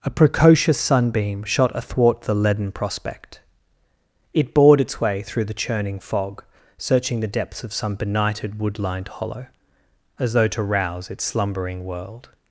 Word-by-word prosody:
A - - -2
precocious 155 -1 +6
sunbeam 110 -6 +1
shot 120 +4 +2
athwart 120 -2 +1
the 105 - -2
leaden 105 -1 0
prospect. - - -8 0.9
It 150 -5 0
bored 145 -1 +8
its 130 - -5
way 100 -1 -1
through 115 +1 -4
the 110 - -7
churning 105 -2 -4
fog 100 0 -5 0.4
searching 125 -2 0
the 110 - -2
depths 100 - -5
of 115 - -9
some 105 0 -3
benighted 105 +1 -3
wood 105 0 -4
lined 95 -1 -5
hollow, 110 +3 -9 0.7
as 120 -2 -2
though 115 -2 +4
to 110 0 -4
rouse 95 -3 -3
its - - -6
slumbering 90 -2 -3
world. 95 +6 -10
105 Hz, 155 wpm, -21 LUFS, 100-120 Hz, 0.9 s, bored